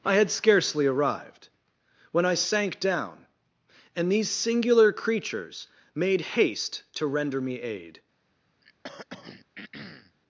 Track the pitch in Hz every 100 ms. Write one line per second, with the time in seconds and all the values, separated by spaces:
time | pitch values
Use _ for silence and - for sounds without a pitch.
0 | - 196 202 - 220 196 - 151 143 131
1 | 143 95 80 - - _ _ _ _ _
2 | _ 165 180 175 - 208 202 - 190 170
3 | 98 78 - _ _ _ _ - _ -
4 | 180 208 208 - 226 233 240 233 214 208
5 | - 220 - 110 80 - - _ _ 147
6 | 185 190 156 240 165 104 - - _ -
7 | 151 143 147 135 131 123 120 101 82 80
8 | _ _ _ _ _ _ _ _ - -
9 | - - - - _ - - - 202 143
10 | 104 _